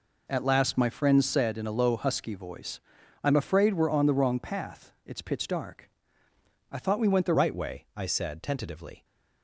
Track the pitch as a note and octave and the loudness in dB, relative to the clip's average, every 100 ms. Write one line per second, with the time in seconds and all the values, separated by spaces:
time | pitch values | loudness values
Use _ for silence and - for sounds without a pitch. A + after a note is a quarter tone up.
0 | _ _ - C3+ B2 C3+ C3 - A#2+ - | _ _ -6 -2 2 2 2 0 -2 2
1 | C#3+ C#3 C3+ C#3+ A#2 A2 G#2+ A2 B2 A#2 | 4 4 4 2 0 -2 -4 0 0 2
2 | C#3 - - G2 F#2 F2 - - _ _ | -2 -4 -8 -8 -10 -12 -12 -14 _ _
3 | - _ C#3+ C#3+ - F#3+ G#3+ F#3 D#3+ D3+ | -20 _ 2 2 4 4 4 2 2 4
4 | D3 C3+ C3 B2 - G3 - - - _ | 2 4 2 0 -4 -8 -8 -14 -20 _
5 | - A#2+ - C3 - F3 G2 - - _ | -12 -12 -6 -6 -4 -6 -6 -14 -20 _
6 | _ _ _ _ _ _ _ C3+ - G#3+ | _ _ _ _ _ _ _ -6 -2 2
7 | G#3+ F#3+ F3+ D3 D#3 F2 C#2+ B1+ _ G#2 | 2 2 2 2 2 0 -6 -6 _ -8
8 | F#2+ - E2+ D2+ - C#3 F2 E2 E2+ - | -4 -2 -4 -6 -6 -6 -6 -8 -12 -16
9 | _ _ _ _ | _ _ _ _